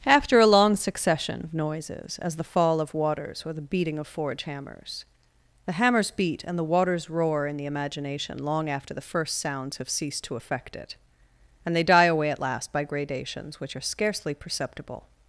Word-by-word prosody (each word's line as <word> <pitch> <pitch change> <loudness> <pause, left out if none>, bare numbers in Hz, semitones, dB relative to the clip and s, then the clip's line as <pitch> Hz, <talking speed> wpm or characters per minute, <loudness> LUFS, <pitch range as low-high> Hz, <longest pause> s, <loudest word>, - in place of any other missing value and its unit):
After 275 -3 +7
a 220 - +10
long 205 0 +8
succession 185 -6 0
of 165 - -12
noises, 155 -1 -5
as 175 -3 -3
the 165 - -5
fall 165 -1 +3
of 155 - -6
waters, 155 -2 -2
or 160 - -6
the 155 - -9
beating 160 0 -2
of 150 - -8
forge 150 -4 -5
hammers, 140 -3 -10 0.6
the 185 - -4
hammers 225 0 +4
beat 180 -6 -2
and 175 0 -4
the 165 - -1
waters 175 0 +1
roar 160 -3 0
in 145 0 -5
the 145 - -7
imagination 145 0 -5
long 155 +2 -2
after 140 -1 -5
the 130 - -9
first 160 +2 -2
sounds 140 -2 -5
have 130 0 -10
ceased 145 -3 -2
to - - -7
affect - - -7
it; - - -12 0.7
and 170 0 -1
they 165 - +4
die 175 0 +9
away 155 -3 +3
at 145 - -4
last 130 -3 -4
by 145 -1 0
gradations 145 +1 -7
which 135 - -7
are 130 - -10
scarcely 210 -4 -1
perceptible. 145 - -7
155 Hz, 190 wpm, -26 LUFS, 145-175 Hz, 0.7 s, a